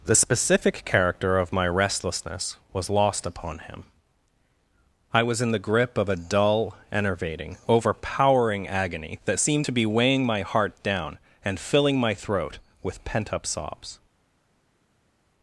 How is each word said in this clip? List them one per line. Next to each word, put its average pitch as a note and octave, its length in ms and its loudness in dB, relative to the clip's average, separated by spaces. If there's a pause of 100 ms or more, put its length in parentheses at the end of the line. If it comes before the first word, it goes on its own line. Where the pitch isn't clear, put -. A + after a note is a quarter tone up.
The A2 120 2
specific - 720 2
character F#2 520 2
of F2 140 0
my F#2 160 2
restlessness F2+ 880 -2 (160)
was F#2 180 -4
lost G2+ 360 0
upon D#2+ 340 -8
him - 240 -16 (1300)
I A#2 120 4
was A#2+ 180 0
in A#2 100 0
the G#2 140 -2
grip A2+ 320 2
of G2 100 0
a G2 80 0
dull, G2+ 640 0 (140)
enervating, F2 680 -4 (100)
overpowering A2+ 1000 2
agony E2+ 580 -4
that F#2+ 140 0
seemed D3 260 0
to C#3+ 100 -4
be A#2+ 140 2
weighing B2+ 400 2
my G#2+ 160 -2
heart G2+ 400 -2
down F2 340 -4 (280)
and F#2+ 160 -4
filling C#3+ 380 2
my A#2 140 0
throat F#2 460 -4 (240)
with - 220 -8
pent - 280 -4
up - 140 -6
sobs. - 540 -10 (1400)